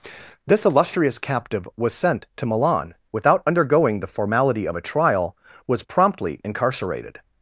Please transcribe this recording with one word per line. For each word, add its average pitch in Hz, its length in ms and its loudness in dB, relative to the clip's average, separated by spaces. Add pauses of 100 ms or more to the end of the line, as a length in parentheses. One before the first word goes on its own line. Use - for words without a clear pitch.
(460)
This 214 180 4
illustrious 160 540 2
captive 113 580 -4
was 117 160 0
sent 160 320 0 (120)
to 131 100 -4
Milan, 110 480 0 (180)
without 156 320 4
undergoing 147 560 2
the - 120 -10
formality 113 520 0
of 85 100 -4
a 85 80 -6
trial, 107 500 0 (320)
was 123 160 0
promptly 180 640 0
incarcerated. 98 760 -4 (220)